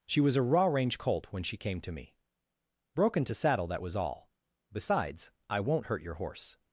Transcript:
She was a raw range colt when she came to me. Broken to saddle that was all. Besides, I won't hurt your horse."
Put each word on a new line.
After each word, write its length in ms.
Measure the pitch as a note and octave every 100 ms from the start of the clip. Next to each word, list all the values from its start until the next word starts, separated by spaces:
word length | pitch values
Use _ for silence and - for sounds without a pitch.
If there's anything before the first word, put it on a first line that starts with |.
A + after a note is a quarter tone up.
She 160 | - D3+
was 140 | C#3+
a 60 | C3
raw 260 | B2 E3 F#3
range 300 | C#3 B2+ -
colt 300 | C3+ F2 -
when 120 | F#2+
she 140 | F2 -
came 240 | G#2 F2+
to 100 | F#2
me. 260 | D#2 B1+ _ _ _ _ _ _ _ _
Broken 300 | D3+ G#3+ F3
to 80 | C3
saddle 340 | D3+ D#3 B2 F2
that 160 | E2+
was 140 | F2+
all. 340 | F#2+ E2 A1+ _ _ _ _ _
Besides, 600 | G2+ - F#3+ D#2 D2+ - _ -
I 100 | G#2
won't 280 | G2+ D#3 -
hurt 160 | G2+
your 120 | E2
horse." 440 | D#2+ F2 - - - _